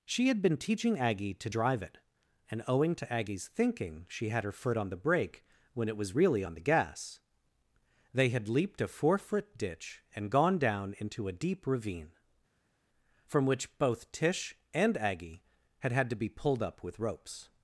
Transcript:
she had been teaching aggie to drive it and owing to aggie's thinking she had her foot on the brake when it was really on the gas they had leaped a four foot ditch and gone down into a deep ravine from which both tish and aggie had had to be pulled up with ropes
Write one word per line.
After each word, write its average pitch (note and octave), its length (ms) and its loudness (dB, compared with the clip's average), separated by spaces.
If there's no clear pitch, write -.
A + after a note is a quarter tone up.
she B3 220 2
had A#3+ 140 2
been F3 160 4
teaching A3 420 0
aggie G2+ 360 2
to - 140 -6
drive A2+ 360 2
it - 160 -14
and A2 180 -6
owing D3 300 2
to - 160 -8
aggie's G#2 360 -4
thinking F#2+ 600 -2
she A2 200 -4
had A2+ 140 0
her G2+ 80 -2
foot A#2+ 260 -2
on G2+ 120 -2
the F#2 80 -6
brake C3+ 480 -2
when A2+ 160 -2
it A2 80 -4
was G#2 200 -4
really C3+ 300 4
on E2+ 120 -8
the D#2+ 60 -14
gas A#2+ 580 0
they B2+ 160 2
had A2+ 200 -2
leaped D3+ 320 0
a G#2 60 0
four F3 320 2
foot - 380 -4
ditch - 460 -8
and G#2 160 -6
gone E3 260 4
down G2+ 420 0
into G#2 280 -6
a F#2 60 -4
deep E3+ 340 -4
ravine G2+ 440 -4
from C#3 200 2
which C3 320 -2
both B2+ 340 0
tish - 460 -2
and G#3 240 4
aggie F2 460 0
had B2 160 0
had B2+ 160 2
to A#2 60 -2
be G#2 120 -2
pulled C3 340 0
up F2+ 220 -6
with F2+ 160 -8
ropes - 500 -6